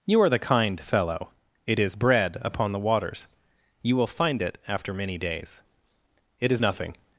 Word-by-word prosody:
"You 215 +2 +6
are 195 - +6
the - - +3
kind 110 -9 +2
fellow. - - -1 0.4
It 110 0 +2
is 100 -2 +1
bread 115 -5 +3
upon 115 -2 -2
the 100 - -3
waters. 110 +1 -1 0.5
You 120 +2 +2
will 120 -2 +3
find 155 -5 0
it 90 -2 -3
after 100 - -4
many 95 -1 -5
days." 85 -2 -6 0.8
"It 125 +1 +1
is 125 -2 +2
nothing. 100 -5 -1
110 Hz, 175 wpm, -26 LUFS, 95-125 Hz, 0.8 s, You